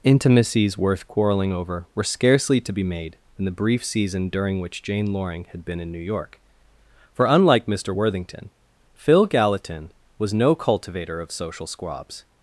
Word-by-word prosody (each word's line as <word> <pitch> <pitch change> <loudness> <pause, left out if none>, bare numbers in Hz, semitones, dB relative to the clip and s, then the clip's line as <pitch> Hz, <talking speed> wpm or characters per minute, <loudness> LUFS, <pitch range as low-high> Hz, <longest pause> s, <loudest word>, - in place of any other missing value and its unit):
Intimacies 120 -6 +5
worth 95 0 -1
quarreling 100 -2 +1
over 90 -1 -6
were 105 - -2
scarcely 130 +4 +4
to 115 -4 -8
be 100 0 -3
made 85 -2 -6 0.2
in 95 - -4
the 95 - -3
brief 110 +7 -1
season 95 -3 -2
during 95 0 -2
which 90 -1 -8
Jane 100 0 -3
Loring 90 -3 -6
had 85 0 -14
been 85 +1 -7
in 85 -1 -9
New 85 - -10
York, 100 +5 -7 0.7
for 125 - +3
unlike 160 - +6
Mister 100 -2 -3
Worthington, 95 -2 -3 0.4
Phil 175 +8 +5
Gallatin 95 - -1 0.3
was 105 -1 -3
no 125 +9 +4
cultivator 90 - -3
of 85 -1 -10
social 85 -1 -8
squabs. - - -10
100 Hz, 165 wpm, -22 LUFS, 90-110 Hz, 0.7 s, unlike